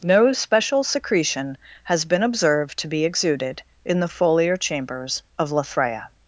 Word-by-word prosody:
No 205 +9 +6
special 260 +3 +2
secretion 140 - -1 0.2
has 170 -3 0
been 180 +5 +1
observed 150 -12 +1
to - - -3
be 155 0 -1
exuded 150 -6 -1 0.2
in 180 0 0
the 175 -1 -1
foliar 170 +1 +2
chambers 130 -6 -3 0.2
of 160 -2 -2
Lathraea. 135 -6 -2
165 Hz, 145 wpm, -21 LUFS, 145-185 Hz, 0.2 s, No